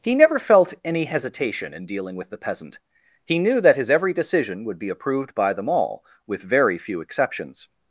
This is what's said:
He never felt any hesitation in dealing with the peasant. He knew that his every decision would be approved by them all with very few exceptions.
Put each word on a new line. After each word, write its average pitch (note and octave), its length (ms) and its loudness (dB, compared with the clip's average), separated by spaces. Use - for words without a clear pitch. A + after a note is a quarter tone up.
He A#3+ 140 0
never D#4 240 6
felt F#3+ 340 6
any E3 220 -2
hesitation B2 680 -6
in F2+ 120 -14
dealing F#2+ 300 -8
with F2+ 160 -10
the F2 60 -12
peasant. - 420 -10
He E3 120 0
knew A3+ 240 2
that E3 140 8
his B2+ 160 -2
every F3 220 2
decision A2+ 520 -2
would G2 140 -6
be G2+ 100 -8
approved C3+ 460 -4
by G2+ 180 2
them G2+ 160 -6
all F#2+ 340 -2
with G2 160 -6
very G2+ 360 2
few F2 240 -8
exceptions. - 680 -6